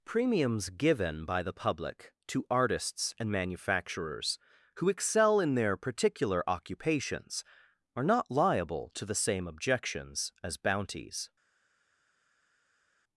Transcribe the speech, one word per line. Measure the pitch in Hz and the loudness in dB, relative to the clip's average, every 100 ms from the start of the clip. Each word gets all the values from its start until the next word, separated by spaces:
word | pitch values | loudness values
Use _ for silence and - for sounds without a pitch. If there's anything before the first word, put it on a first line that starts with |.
Premiums | - 226 254 214 131 110 95 | 0 0 4 4 4 2 -2
given | 90 151 135 87 78 | 0 2 4 0 -2
by | 80 90 | -2 -2
the | 90 | -2
public | - 113 82 76 - - _ - | -2 -2 -2 -6 -8 -20 _ -4
to | 135 - | -4 0
artists | 123 127 87 - - - - | 2 2 2 -2 -6 -6 -4
and | 110 | -2
manufacturers, | 104 90 87 - 92 - - 80 62 - - _ _ _ - | 0 -2 -4 0 0 -2 -8 -6 -6 -6 -6 _ _ _ 0
who | 180 | 0
excel | 190 - 220 214 214 | 2 0 4 6 6
in | 165 | 4
their | 127 107 95 | 4 2 0
particular | 131 - 214 - 120 90 - | -4 0 0 2 2 2 2
occupations, | 90 - 90 160 151 - 82 - - - - _ _ _ - | -2 -4 -4 0 0 -2 -6 -6 -10 -10 -20 _ _ _ -4
are | |
not | 147 240 - | 2 2 2
liable | 127 185 123 82 80 57 | 2 4 2 0 -4 -6
to | - | -10
the | 101 | -4
same | 104 - 95 87 | -2 0 -2 -4
objections | 78 - 127 - 73 69 71 - _ | -6 -2 0 -2 -8 -8 -8 -8 _
as | 87 80 | -10 -4
bounties. | 104 98 95 - 53 - - _ _ _ _ _ _ _ _ _ _ _ _ _ _ _ _ _ _ | 0 0 -2 -8 -10 -12 -12 _ _ _ _ _ _ _ _ _ _ _ _ _ _ _ _ _ _